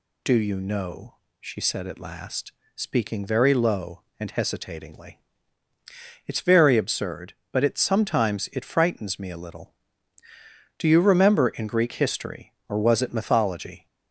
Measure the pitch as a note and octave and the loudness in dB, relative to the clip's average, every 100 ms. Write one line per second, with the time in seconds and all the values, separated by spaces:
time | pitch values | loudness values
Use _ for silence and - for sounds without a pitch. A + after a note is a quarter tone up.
0 | _ _ - A#2+ G#2 F#2+ F#2+ G#2 F#2 - | _ _ 0 2 2 -4 -2 -4 -4 -8
1 | A2+ _ _ _ - - - G#2 F#2 E2+ | -14 _ _ _ -14 -8 -6 -6 -8 -10
2 | F2 E2+ F#2+ - - _ _ - - B2 | -12 -12 -10 -12 -14 _ _ -14 -4 -4
3 | G#2 G#2+ G2+ A2 C3+ C3+ A#2 G2 F2 E2+ | -2 -6 -2 2 4 4 2 0 -6 -14
4 | _ _ G#2 - A2 - - D#2+ D#2 D#2+ | _ _ -6 -4 -4 -6 -10 -12 -12 -16
5 | F2 - _ _ _ _ _ _ - - | -20 -20 _ _ _ _ _ _ -20 -20
6 | - - - - - F3+ D3 A#2 F#2+ - | -20 -16 -10 -4 4 6 8 6 2 -4
7 | F#2+ D#2+ F2+ _ _ C3 C3+ - - G3+ | -6 -6 -14 _ _ 0 0 -2 0 2
8 | G#3 C#3+ A2+ G2+ - C3 - - E3+ - | 2 2 2 0 -6 -8 -2 0 0 0
9 | G2+ - F#2+ E2+ E2+ E2+ - _ _ _ | -8 -8 -8 -8 -10 -12 -18 _ _ _
10 | _ _ - - - - _ _ D#3+ D#3+ | _ _ -20 -20 -20 -20 _ _ 4 6
11 | G3 F3+ G3 G3 B2 - G#2+ A2+ A#2+ - | 6 6 6 4 2 0 -2 0 -2 0
12 | C3+ - - - - _ _ G#2 A2 A2+ | -2 -2 -10 -12 -18 _ _ 0 2 2
13 | B2 A#2 - A#2+ G#2 F2 - F2 _ _ | 0 -4 0 2 2 -4 -10 -16 _ _
14 | _ | _